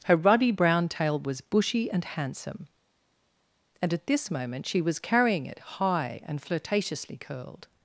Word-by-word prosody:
Her 175 - +7
ruddy 220 +9 +5
brown 170 -3 +3
tail 150 -2 -1
was 135 -1 -6
bushy 215 - +1
and 180 -4 -1
handsome, 145 -5 -8 1.1
and 175 -1 0
at 170 0 -3
this 285 -6 0
moment 130 -4 -6
she 185 - 0
was 165 -2 -1
carrying 230 - +3
it - - -13
high 175 -11 -2
and 145 -2 -7
flirtatiously 185 +5 -3
curled. - - -13
170 Hz, 155 wpm, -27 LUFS, 150-205 Hz, 1.1 s, Her